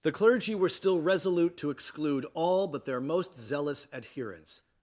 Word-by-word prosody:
The 155 - +2
clergy 220 - +4
were 185 -2 +2
still 185 -2 +2
resolute 175 -1 +2
to 145 -1 -3
exclude 145 -2 -2
all 185 +4 +2
but 145 -6 -8
their 125 -2 -3
most 170 +4 -2
zealous 145 +4 -3
adherents. 115 - -11
155 Hz, 160 wpm, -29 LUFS, 140-185 Hz, -, clergy